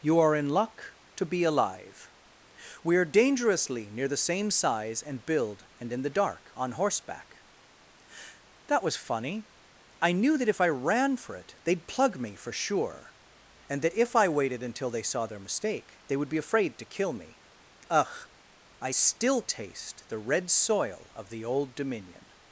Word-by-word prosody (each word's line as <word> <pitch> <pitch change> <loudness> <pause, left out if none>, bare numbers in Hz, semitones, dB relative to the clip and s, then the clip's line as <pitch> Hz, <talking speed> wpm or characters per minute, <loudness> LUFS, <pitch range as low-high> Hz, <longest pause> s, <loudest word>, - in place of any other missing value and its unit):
You 155 +2 +4
are 155 -2 +6
in 150 -1 0
luck 215 +8 -2 0.2
to 190 - -3
be 180 -1 0
alive. 155 -4 -1 0.7
We 170 +2 +4
are 180 +2 +4
dangerously 205 - +2
near 130 +6 -3
the 145 +1 -3
same 195 +8 +2
size 110 - +2
and 135 -6 -11
build 105 - -2
and 120 0 -9
in 125 - -4
the 145 - -2
dark 200 +5 -2
on 130 0 -4
horseback" 190 +9 -3 1.2
"That - - +2
was - - -3
funny. 165 - -5 0.5
I 170 +1 +5
knew 265 - +3
that 250 -4 +1
if 210 - +1
I 180 -1 +5
ran 225 - +1
for - - -11
it - - -17
they'd 170 0 0
plug 265 - +1
me 115 -5 -8
for - - -11
sure, - - -3 0.6
and 140 +1 -4
that 165 - +2
if 240 +1 +1
I 215 -4 +7
waited 135 -6 -1
until 125 +1 -5
they 115 -2 -5
saw 115 +1 0
their 105 -3 -14
mistake 215 - -3
they 135 - -1
would 145 0 -3
be 155 0 -1
afraid 220 +8 0
to - - -13
kill - - -2
me. - - -15 0.5
Ugh! 475 +1 +1 0.5
I - - -4
still 250 +1 +5
taste 105 - -7
the 110 - -7
red 140 - -1
soil 210 +5 +4
of 110 -3 -13
the 115 +1 -11
Old 130 +2 -2
Dominion." 115 -11 -9
155 Hz, 175 wpm, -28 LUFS, 125-205 Hz, 1.2 s, I